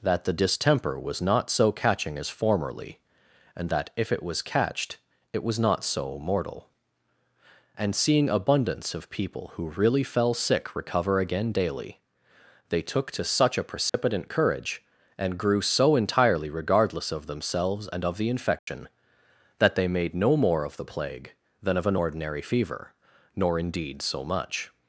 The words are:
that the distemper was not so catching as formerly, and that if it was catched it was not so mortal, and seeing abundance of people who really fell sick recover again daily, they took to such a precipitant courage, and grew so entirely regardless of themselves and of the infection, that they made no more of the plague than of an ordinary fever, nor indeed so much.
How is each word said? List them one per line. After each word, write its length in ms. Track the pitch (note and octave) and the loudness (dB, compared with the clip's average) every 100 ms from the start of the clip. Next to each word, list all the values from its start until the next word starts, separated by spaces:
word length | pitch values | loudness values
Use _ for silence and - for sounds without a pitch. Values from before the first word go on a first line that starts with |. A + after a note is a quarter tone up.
that 220 | G2+ F2+ | 2 2
the 100 | - | 0
distemper 640 | E2+ F#2+ - D3+ D3 D2+ C2+ | 2 2 2 2 4 2 -4
was 220 | C2+ - | -6 -2
not 280 | F2+ A2+ - | 2 2 0
so 220 | - A2 | 2 2
catching 460 | - A#2 G2 - D2 | 4 0 0 -4 -6
as 120 | - | -10
formerly, 720 | - A2 G2 C#2 G#1+ - - _ _ _ _ _ | -2 2 2 0 -6 -12 -14 _ _ _ _ _
and 140 | - E2+ | -8 -2
that 220 | D#2+ - | -2 -2
if 160 | - A2+ | -6 -2
it 120 | - | -2
was 180 | E2+ D#2+ | -4 -6
catched 560 | - D3 G2+ - - - _ _ _ | -2 -2 -2 -4 -10 -12 _ _ _
it 100 | G#2+ | -4
was 160 | A2+ A2 | -2 2
not 240 | A2+ F2+ | 2 2
so 360 | - - C2+ C#2+ | -2 -4 -4 -6
mortal, 500 | D#2 G2 D#2 - _ _ _ _ _ _ _ _ _ - _ - | -2 -2 -2 -10 _ _ _ _ _ _ _ _ _ -20 _ -4
and 180 | G#2 | -2
seeing 340 | G2+ - D3+ D3 | 0 2 4 4
abundance 640 | G2+ G2+ C#3+ A#2 C#2+ - | 2 4 4 2 -2 -6
of 160 | D#2+ - | -8 -8
people 420 | - F#2+ - - | -6 -4 -6 -10
who 140 | - E2 | -8 -6
really 340 | D#2 G#2+ C3+ | 2 4 4
fell 300 | C3 A#2+ A#2+ | 0 0 2
sick 420 | A#2 - B2 - | 0 0 0 0
recover 440 | - - F2+ F2+ F#2+ | -8 -2 0 2 2
again 320 | F#2 F#2 A2+ | 2 0 0
daily, 500 | G2+ F2 C2+ G#1 - _ _ _ _ - _ _ | 0 0 -2 -10 -14 _ _ _ _ -20 _ _
they 120 | E2+ | -2
took 300 | - C3+ - | 0 -4 -4
to 120 | - | -6
such 340 | F2 - - - | -4 2 2 2
a 60 | |
precipitant 640 | - - - - B2+ G2 - | -6 -4 -2 0 0 -2 -2
courage, 560 | - C#3 C2+ - - _ _ _ - | 0 0 0 -6 -10 _ _ _ -4
and 200 | F#2+ F2+ | -4 0
grew 240 | G#2 G2+ | 2 2
so 340 | - - C#3+ | 2 4 6
entirely 540 | C#3+ G#2 - B2 E2+ D2+ | 6 4 4 4 4 0
regardless 640 | D#2+ D#2+ G2 G#2+ D#2+ - | -6 2 4 4 0 -6
of 160 | D#2 D2+ | -6 -6
themselves 600 | D2 - F2 F#2 G#2 G#2 | -8 -4 0 0 -2 -6
and 100 | F2+ | -4
of 140 | F2 F2+ | -2 -2
the 120 | A2 | -2
infection, 600 | B2+ - F2 - C2 - _ _ _ _ _ _ _ | 0 0 -2 -4 -10 -12 _ _ _ _ _ _ _
that 160 | G#2+ | 2
they 120 | - F2+ | 4 0
made 280 | F2+ E2+ | 0 0
no 200 | F2 G#2+ | 2 4
more 300 | D#3 G#2 D#2+ | 4 4 2
of 120 | C#2+ - | -2 -8
the 80 | |
plague 480 | - - C#2+ B1+ C2 _ _ _ | -10 -6 -6 -8 -16 _ _ _
than 160 | F#2+ F2+ | 0 2
of 80 | |
an 100 | F#2+ | 2
ordinary 480 | F#2+ E2+ D#2 D#2 D2 | 2 0 -2 -4 -6
fever, 520 | - A#2+ F2+ - - _ _ _ _ - | -2 0 0 -6 -12 _ _ _ _ -2
nor 240 | F2+ E2 | 0 0
indeed 420 | E2+ F2 D2 C#2+ | -2 -4 -6 -6
so 220 | - C#2 | -6 -6
much. 480 | C#2 F#2 C2 - - _ | -4 -4 -4 -8 -8 _